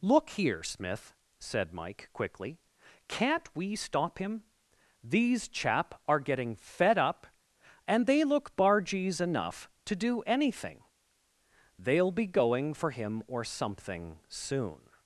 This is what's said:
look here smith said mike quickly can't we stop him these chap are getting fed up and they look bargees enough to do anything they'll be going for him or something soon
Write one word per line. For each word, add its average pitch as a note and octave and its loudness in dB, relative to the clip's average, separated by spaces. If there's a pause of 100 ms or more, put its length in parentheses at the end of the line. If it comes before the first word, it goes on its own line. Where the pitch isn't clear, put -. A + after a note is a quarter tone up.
look A#3+ 4
here G#2+ -2
smith - -6 (260)
said F#2 -4
mike F2+ -12
quickly G#2+ -8 (480)
can't - -2
we G3 -4
stop D#3 -2
him G#3 -6 (600)
these A3+ 2
chap - -2
are D3+ 4
getting B2+ -2
fed G3+ 2
up D#3 0 (600)
and A3+ 2
they C#4+ 6
look D4 0
bargees F#3+ 2
enough C3 -2 (160)
to G#3 -2
do A#3 -2
anything A#3+ -2 (920)
they'll D#3+ 2
be G#3 -2
going C3+ 2
for D3+ -2
him A2 -4
or A#2+ -6
something F2 -8
soon G#2+ -6 (140)